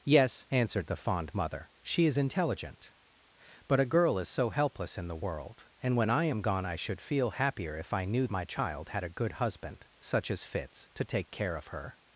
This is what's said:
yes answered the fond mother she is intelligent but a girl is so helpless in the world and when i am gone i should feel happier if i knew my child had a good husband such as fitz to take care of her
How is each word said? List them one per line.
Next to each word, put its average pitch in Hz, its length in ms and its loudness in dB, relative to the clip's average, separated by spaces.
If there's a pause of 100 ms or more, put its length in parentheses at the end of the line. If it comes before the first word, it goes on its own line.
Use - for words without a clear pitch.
yes 139 460 6
answered 117 380 2
the - 80 0
fond 85 360 -2
mother 80 380 -2 (140)
she - 240 2
is 135 100 2
intelligent 139 760 -2 (760)
but 139 120 6
a 135 60 4
girl 151 320 4
is 92 100 0
so 123 220 2
helpless 101 480 0
in 87 100 -4
the 82 140 -4
world 82 480 -6 (160)
and 123 140 2
when 110 120 4
i 135 140 4
am 131 180 0
gone 95 240 0
i 87 120 -4
should - 240 -4
feel 131 300 0
happier 98 440 -2
if 80 180 -6
i 95 120 0
knew 117 240 2
my 95 140 -2
child 80 460 -4
had 98 120 -4
a 87 80 -6
good 107 240 -4
husband - 540 -4 (100)
such - 320 -2
as 98 140 -2
fitz - 500 -8
to 135 100 -6
take 101 280 -4
care 90 240 -2
of 76 120 -8
her 71 300 -10 (180)